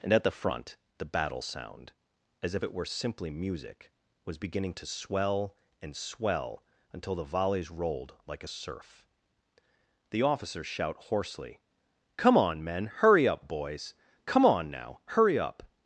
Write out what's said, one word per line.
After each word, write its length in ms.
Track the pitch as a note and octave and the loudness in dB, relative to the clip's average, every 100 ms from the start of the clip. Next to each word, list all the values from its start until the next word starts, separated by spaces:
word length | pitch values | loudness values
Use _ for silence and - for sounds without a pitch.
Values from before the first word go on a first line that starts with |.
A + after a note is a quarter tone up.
And 100 | - | 6
at 120 | G#2+ | 4
the 80 | - | 4
front 460 | - F#2+ B1 - - _ _ | 0 -2 -2 -8 -20 _ _
the 80 | |
battle 360 | D2+ E2+ D2+ A#1+ | -4 -2 -2 -4
sound, 520 | - - A1+ A1 - _ _ _ _ _ | -8 -10 -12 -14 -20 _ _ _ _ _
as 120 | F2+ | -4
if 100 | F#2 | -2
it 80 | - | -4
were 140 | F2+ E2+ | -4 -6
simply 440 | - A#2+ - E2+ | -4 -4 -4 -6
music, 600 | D2+ F#2+ E2+ A1+ - - _ _ _ | -4 -4 -4 -8 -16 -20 _ _ _
was 140 | - D2+ | -10 -8
beginning 360 | F#2+ G2 F#2+ | -4 -2 -4
to 120 | - - | -6 -10
swell 680 | - - G2 G2 G2+ G2+ _ _ _ | -10 -2 0 2 0 -2 _ _ _
and 140 | D#2 D2 | -12 -10
swell 680 | - - G#2+ E2 B1 A1 _ _ _ | -12 -2 0 0 -2 -10 _ _ _
until 220 | F2 F#2+ | -10 -6
the 100 | F2 | -4
volleys 460 | D2 F2 F#2+ G2 D#2+ | -2 0 2 0 -2
rolled 440 | E2 E2+ C#2 B1+ - - | -4 -2 -2 -8 -16 -12
like 180 | D2 | -10
a 40 | - | -10
surf. 600 | - - C#2 - - _ _ _ _ _ _ _ _ _ _ _ | -10 -10 -12 -14 -20 _ _ _ _ _ _ _ _ _ _ _
The 120 | A2 | 2
officers 440 | C#3 C#3+ G2 E2+ D#2 | 2 2 -4 -8 -8
shout 300 | - D#2+ D#2 | -4 -4 -4
hoarsely, 540 | - G#2+ D#2+ - B1+ - _ _ _ _ _ | -2 -2 -2 -8 -12 -14 _ _ _ _ _
"Come 220 | - B3 A#3 | 2 6 6
on, 260 | F#2 D#2+ | 4 0
men! 240 | D#2+ F2 G#2 | -4 -4 -4
Hurry 400 | - A3 G3 B2 | 4 6 8 6
up, 200 | D#2+ - | 2 -4
boys! 460 | D#2 D2 D2+ - - _ _ | -4 -4 -6 -10 -16 _ _
Come 200 | - C4 | 2 6
on 260 | C4 G2 D#2 | 8 6 0
now! 300 | C2+ A#1+ - - | -8 -12 -14 -2
Hurry 300 | - A3 C3 | 4 4 4
up!" 260 | D2+ - - _ | 0 -4 -20 _